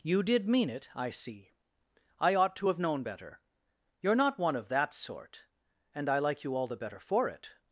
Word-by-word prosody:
'You 185 +5 +2
did 230 0 +2
mean 245 -1 +4
it, 130 - -10
I 125 0 -4
see. 105 -5 +1 0.7
I 175 +3 +4
ought 190 0 +4
to 195 - +1
have 180 -2 +1
known 155 -6 -1
better. - - -11 0.6
You're 205 +4 +3
not 275 +1 +3
one 165 -5 +1
of 115 -5 -6
that - - +1
sort, - - -4 0.5
and 145 -1 -5
I 140 0 +3
like 145 0 -1
you 135 -2 -3
all 130 0 -1
the 120 -1 -7
better 105 -4 -10
for - - +1
it.' - - -13
155 Hz, 210 wpm, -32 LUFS, 130-195 Hz, 0.7 s, mean